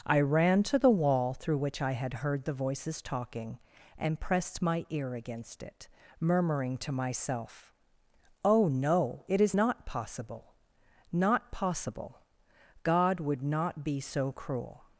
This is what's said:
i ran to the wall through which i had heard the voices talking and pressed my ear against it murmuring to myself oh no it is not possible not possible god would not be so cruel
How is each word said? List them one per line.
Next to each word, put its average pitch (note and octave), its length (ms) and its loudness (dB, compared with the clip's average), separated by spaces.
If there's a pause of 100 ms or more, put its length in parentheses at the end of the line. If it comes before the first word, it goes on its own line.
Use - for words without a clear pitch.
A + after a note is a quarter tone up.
i D3 160 4
ran E3 420 4
to C4+ 160 0
the B3+ 100 6
wall C#3 440 2
through D3+ 240 -2
which C#3 240 -2
i C3+ 120 0
had B2+ 220 -4
heard C#3 300 -4
the D#3 80 -4
voices C#3 480 -4
talking A#2 580 -8 (380)
and D#3 220 -2
pressed - 420 -2
my E3 280 0
ear C#3 240 -4
against A#2 500 -10
it - 240 -18 (320)
murmuring D#3+ 600 0
to - 120 -6
myself B2+ 800 -6 (720)
oh G#3+ 240 6
no C#3+ 600 2
it F#3+ 140 2
is G3+ 160 4
not G#3+ 320 2
possible - 680 -8 (580)
not F#3+ 400 0
possible - 680 -6 (640)
god F3+ 360 2
would C#3+ 240 -2
not D3+ 400 -2
be C#3+ 160 -2
so C3+ 320 -2
cruel - 560 -8 (140)